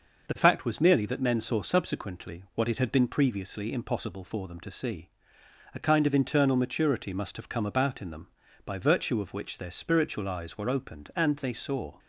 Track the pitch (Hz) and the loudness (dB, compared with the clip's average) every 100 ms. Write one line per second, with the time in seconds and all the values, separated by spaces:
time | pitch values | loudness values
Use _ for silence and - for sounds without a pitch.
0 | _ _ - - 170 - 120 - 170 143 | _ _ -8 6 6 6 -2 4 6 6
1 | 104 123 127 117 - 113 - 180 - 143 | 2 0 2 2 0 -2 2 0 0 -6
2 | 104 90 - 87 98 - 113 113 127 135 | -6 -8 -10 -12 -8 -2 0 0 2 4
3 | 123 - 139 101 90 - 104 135 - 120 | 4 4 2 0 -6 -6 -4 -4 -2 -4
4 | 107 92 92 107 92 85 101 - 127 90 | -4 -8 -6 -6 -6 -10 -10 -6 -6 -6
5 | 82 _ _ _ - _ - - - 156 | -12 _ _ _ -20 _ -16 -6 2 4
6 | 147 139 135 151 135 131 123 - 156 123 | 6 4 4 4 4 4 0 0 0 0
7 | - 92 98 - - 120 104 131 135 - | -2 -4 -6 -8 -8 -4 0 0 0 -4
8 | 92 78 87 _ _ _ - 98 120 185 | -10 -10 -14 _ _ _ -10 -2 2 2
9 | - 113 95 101 98 - 90 - - 165 | 2 -2 -2 -6 -8 -10 -8 -8 0 0
10 | 156 - 98 90 85 - 104 135 - 76 | 0 -2 -4 -6 -8 -6 -2 -2 -4 -14
11 | 73 - 160 143 131 120 - 139 76 - | -8 -2 0 0 -4 -6 -4 -4 -4 -12